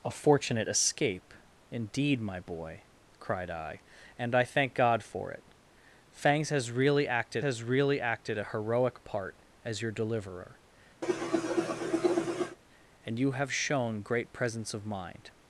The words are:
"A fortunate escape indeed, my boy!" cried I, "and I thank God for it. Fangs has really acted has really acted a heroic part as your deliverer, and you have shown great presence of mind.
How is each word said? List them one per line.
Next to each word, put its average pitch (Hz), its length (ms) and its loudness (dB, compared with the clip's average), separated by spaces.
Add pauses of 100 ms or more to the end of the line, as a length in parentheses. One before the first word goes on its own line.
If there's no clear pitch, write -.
"A 135 60 -4
fortunate 123 580 4
escape 101 640 0 (380)
indeed, 131 520 0
my 95 180 -4
boy!" 80 420 -8 (380)
cried 90 320 -4
I, 80 300 -8 (360)
"and 120 160 -2
I 123 120 6
thank 139 280 0
God 117 300 4
for 92 280 -8
it. 82 120 -14 (680)
Fangs 147 380 2
has 127 220 0
really 143 360 4
acted 120 380 0
has 120 220 -2
really 139 360 4
acted 113 380 -2
a 101 140 -4
heroic 117 520 0
part 95 320 -6 (280)
as 110 180 -4
your 113 80 -2
deliverer, 104 680 -4 (2500)
and 113 140 -4
you 135 140 4
have 131 200 -2
shown 117 500 0
great 117 300 -2
presence 113 400 -2
of 107 140 -6
mind. 95 460 -8 (160)